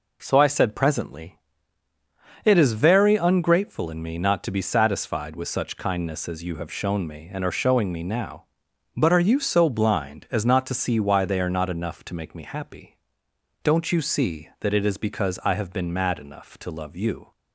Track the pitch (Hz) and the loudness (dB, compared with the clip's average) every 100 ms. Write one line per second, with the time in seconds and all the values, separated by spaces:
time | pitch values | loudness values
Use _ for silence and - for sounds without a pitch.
0 | _ _ - 139 147 - 120 - 139 139 | _ _ 2 4 6 4 0 2 0 2
1 | 87 73 80 _ _ _ _ _ _ _ | -6 -10 -14 _ _ _ _ _ _ _
2 | _ _ - - 214 185 139 110 151 190 | _ _ -20 -2 4 6 4 4 6 6
3 | 208 208 170 185 165 175 208 - 85 80 | 4 4 2 2 4 2 2 -6 -6 -4
4 | 82 82 98 98 - 95 - 120 110 95 | -4 0 0 0 0 -4 0 2 2 0
5 | - 80 73 82 85 92 82 - 98 90 | -4 -6 -6 -8 -6 -4 -6 -6 -4 -2
6 | 85 80 - 80 85 80 80 - 101 101 | -4 -6 -8 -8 -6 -8 -8 -4 -2 -2
7 | 82 76 85 98 92 - 131 127 98 85 | -4 -10 -10 -4 -2 0 2 2 0 -4
8 | 87 117 82 76 _ _ _ _ _ - | -4 -4 -6 -10 _ _ _ _ _ 0
9 | 156 175 175 269 - 170 165 110 110 90 | 2 4 4 0 2 2 2 2 2 2
10 | 71 76 - 117 110 131 - 131 - 113 | -2 -14 -4 -2 2 2 0 -6 -2 0
11 | 104 101 92 95 90 90 92 85 85 - | 2 2 2 0 0 0 -2 -2 -4 -8
12 | - 87 80 85 78 147 143 80 90 _ | -10 -10 -10 -12 -10 -10 -10 -16 -20 _
13 | _ _ _ _ _ _ - 160 160 170 | _ _ _ _ _ _ 0 0 0 -2
14 | 147 - 110 80 76 _ 104 104 104 92 | -2 -2 -2 -4 -14 _ 0 2 0 -2
15 | 104 - 98 90 104 92 92 95 87 90 | -4 -2 -2 -2 -2 -2 -2 -4 -4 0
16 | 92 87 71 71 - - - 80 76 90 | -2 -2 -8 -16 -18 -12 -10 -8 -10 -4
17 | 110 76 - _ _ | -4 -4 -12 _ _